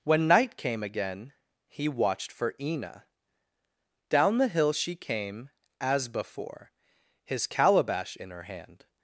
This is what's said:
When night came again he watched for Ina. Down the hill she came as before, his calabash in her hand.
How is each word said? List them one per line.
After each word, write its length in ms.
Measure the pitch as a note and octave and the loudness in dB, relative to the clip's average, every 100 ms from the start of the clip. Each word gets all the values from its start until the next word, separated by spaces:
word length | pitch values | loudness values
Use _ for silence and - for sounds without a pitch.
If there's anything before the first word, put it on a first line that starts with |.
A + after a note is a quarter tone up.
When 240 | D3+ D#3 D#3+ | 4 2 6
night 300 | F#3 B3+ - | 6 6 -4
came 240 | C3+ A2+ | -6 -4
again 500 | G#2 G#2 F#2+ F#2+ B2+ _ _ _ _ | -4 -4 -4 -4 -10 _ _ _ _
he 200 | - D3+ | -4 -4
watched 440 | B2 G2+ F#2+ - | 2 0 0 -8
for 220 | - A#2 - | -4 -4 -2
Ina. 460 | C#3+ D#3+ F#2 - _ _ _ _ _ _ _ _ _ _ _ | -4 -4 -6 -12 _ _ _ _ _ _ _ _ _ _ _
Down 300 | C#3+ E3 A#3 | 4 4 4
the 100 | C4 | 2
hill 240 | E3 D3+ | 2 2
she 220 | D3+ - | 0 -6
came 540 | F3 - A2 G2+ G#2 C3+ _ _ _ | -6 -4 -4 -4 -8 -14 _ _ _
as 280 | C3 C#3 B2 | -2 -2 -2
before, 640 | A2+ - - - - - _ _ _ _ _ | -6 -6 -10 -10 -12 -18 _ _ _ _ _
his 220 | - B2+ - | -8 -6 -4
calabash 720 | - D3+ G3 A2 F#2 F#2 - | 4 6 6 2 -4 -6 -12
in 140 | F#2+ | -12
her 120 | F2 | -12
hand. 440 | G2 F#2 F2+ F2+ _ _ | -12 -12 -14 -20 _ _